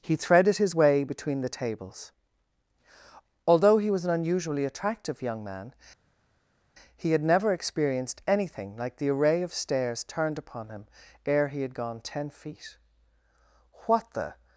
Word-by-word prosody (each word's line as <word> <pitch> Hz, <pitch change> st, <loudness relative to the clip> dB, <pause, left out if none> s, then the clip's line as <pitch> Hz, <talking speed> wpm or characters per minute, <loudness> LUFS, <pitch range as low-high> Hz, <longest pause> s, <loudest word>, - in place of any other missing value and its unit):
He 160 Hz, -, 0 dB
threaded 180 Hz, +5 st, +5 dB
his 200 Hz, -4 st, +1 dB
way 145 Hz, -3 st, +5 dB
between 140 Hz, 0 st, -5 dB
the 125 Hz, -, -3 dB
tables. 110 Hz, -6 st, -8 dB, 1.3 s
Although 200 Hz, +6 st, +7 dB
he 210 Hz, 0 st, 0 dB
was 190 Hz, -3 st, 0 dB
an 180 Hz, -, -1 dB
unusually 165 Hz, -3 st, -1 dB
attractive 185 Hz, +1 st, -5 dB
young 115 Hz, -4 st, -5 dB
man, 95 Hz, -1 st, -12 dB, 1.2 s
he 165 Hz, -, -2 dB
had 155 Hz, -1 st, +3 dB
never 185 Hz, +6 st, +4 dB
experienced 135 Hz, -7 st, -2 dB
anything 155 Hz, -, -2 dB
like 125 Hz, +1 st, -7 dB
the 140 Hz, -1 st, -3 dB
array 150 Hz, +5 st, +3 dB
of 180 Hz, -, -7 dB
stares 125 Hz, -4 st, -2 dB
turned 155 Hz, -1 st, -3 dB
upon 115 Hz, -6 st, -12 dB
him 105 Hz, 0 st, -15 dB, 0.4 s
ere 145 Hz, 0 st, +2 dB
he 140 Hz, -1 st, -6 dB
had 130 Hz, -1 st, -6 dB
gone 115 Hz, -2 st, -7 dB
ten 145 Hz, +4 st, -7 dB
feet. 155 Hz, -, -15 dB, 1.1 s
"What 230 Hz, 0 st, +1 dB
the -, -, -6 dB
150 Hz, 150 wpm, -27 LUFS, 125-175 Hz, 1.3 s, Although